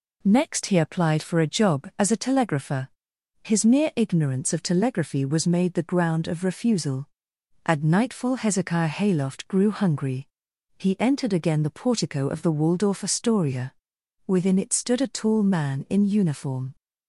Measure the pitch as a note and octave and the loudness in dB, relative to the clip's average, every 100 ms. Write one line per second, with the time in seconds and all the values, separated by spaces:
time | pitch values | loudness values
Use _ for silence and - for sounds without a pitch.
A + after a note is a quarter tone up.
0 | _ _ G3 A3+ E4 - - F#3 D#3 - | _ _ 4 4 2 -6 0 0 2 0
1 | D#3+ D#3 - E3+ D3+ - G#3+ C#3 - - | 2 0 0 0 0 2 2 2 -4 -2
2 | F#3+ A3+ - C4+ A#3 C#3+ - C3+ C3+ _ | 0 0 0 0 0 -2 -4 -6 -6 _
3 | _ _ _ _ - G#3+ A3+ C4+ D#4 - | _ _ _ _ -2 2 4 4 2 0
4 | A3 E3+ C#3+ C3 - D#3+ - F3 A#3+ G3 | 0 2 0 -2 -2 -4 0 0 2 -2
5 | D3+ C#3+ C3+ D#3 F3 F3 F3+ F3 E3 F3 | -2 -2 0 0 2 2 0 -2 -2 0
6 | E3+ D#3+ E3 E3 F#3 - A#3 G3+ C#3+ C3+ | 2 0 -4 -4 -4 -2 0 0 -2 -6
7 | C#3+ _ _ _ _ _ - D#3 D#3 F3 | -8 _ _ _ _ _ -2 0 2 2
8 | B3 - B3 B3+ A3 G3 F3 E3+ D#3+ D3+ | 0 -4 -4 -2 -2 -2 -2 -2 -2 0
9 | G#3 D#3+ C3+ - - F#3+ G#3 G3 F#3+ C#3+ | 0 0 -2 -8 -4 2 2 2 0 0
10 | C3+ B2+ - _ _ _ _ _ F#3+ F#3+ | -2 -6 -10 _ _ _ _ _ -2 0
11 | A3+ C#4 A#3+ F3+ E3 D3+ D3+ - B3+ A#3 | 0 0 0 0 0 0 -2 -2 -2 -2
12 | D#3+ C#3+ C#3 D#3 F3 D3+ D#3+ F3 G3+ F#3+ | -2 -2 -4 -2 -2 0 0 2 0 -2
13 | G3 - A#3+ A3 D3 C3 C3 _ _ _ | -4 -2 0 0 0 -2 -8 _ _ _
14 | _ _ - F#3 F#3 F#3 - - - A#3+ | _ _ -2 0 2 2 0 -4 -2 -2
15 | C4 - A3 A3 G3 F3 C#3+ C3+ - G3 | -2 -2 0 2 2 2 -2 -4 -2 0
16 | G3+ G#3 F3 C#3+ C#3 C3 C3 - _ _ | 2 2 0 -2 -6 -6 -8 -12 _ _